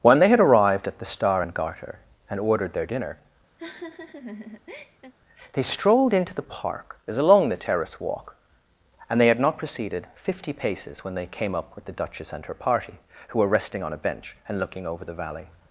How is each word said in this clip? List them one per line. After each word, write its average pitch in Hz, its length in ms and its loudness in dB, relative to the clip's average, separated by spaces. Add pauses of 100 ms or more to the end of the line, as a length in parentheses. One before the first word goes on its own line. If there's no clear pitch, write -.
When 127 160 10
they 180 120 8
had 233 100 6
arrived 104 480 6
at 95 100 -8
the 92 80 -10
Star 95 380 0
and 87 160 -2
Garter, - 460 -8 (300)
and 101 80 -4
ordered 101 360 0
their 82 120 -2
dinner, 92 300 -6 (2250)
they 139 80 -2
strolled 233 520 2
into 185 200 0
the - 80 -6
Park, - 560 -10 (100)
as 110 100 -4
along 165 300 6
the 95 80 0
Terrace 87 420 -4
walk; - 380 -8 (720)
and 117 120 2
they 117 60 8
had 120 120 4
not 151 180 2
proceeded 95 580 -6
fifty 180 360 -6
paces - 540 -6
when 95 80 -6
they 90 140 -6
came 95 280 -4
up - 200 -6
with - 100 -18
the - 80 -12
duchess - 400 -8
and - 120 -10
her - 80 -10
party, 113 460 -4 (300)
who 117 100 -2
were 101 80 4
resting 98 360 -2
on 80 100 -6
a 76 40 -8
bench - 380 -6 (140)
and 101 100 -4
looking 92 260 -6
over 85 200 -8
the 85 80 -10
valley. 80 340 -10 (240)